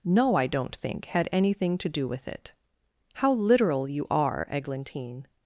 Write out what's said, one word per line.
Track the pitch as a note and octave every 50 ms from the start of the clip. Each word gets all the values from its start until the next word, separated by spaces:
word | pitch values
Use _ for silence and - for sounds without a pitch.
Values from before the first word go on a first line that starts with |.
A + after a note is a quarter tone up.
| -
'No | E3+ F3+ A3+ C4 C4+ G#3
I | D3 C3
don't | C3 - C#3 B2 - -
think | - - - - - -
had | - - F3 E3 -
anything | - F#3 F#3+ G3 G3+ - F#3 F3 F3
to | F3+ - F3
do | D3+ D3+ C3+
with | B2 A#2+ C3 -
it.' | - - - _ - _ _ _ _ _ _ _ _ _ _ _ _ _
'How | - - C4+ C4+
literal | A3+ G3+ G#3 A#3+ B3 A#3 F3 C#3+ C3+ C3+
you | C#3 C#3+ C#3+ - -
are, | - D3+ D3 C3+ - C#2 D#2+ -
Eglantine!' | - C#3+ C#3 C#3+ C3+ C3+ C3+ - - D3 B2 A#2+ B2 C3 C#3 _ _ _ _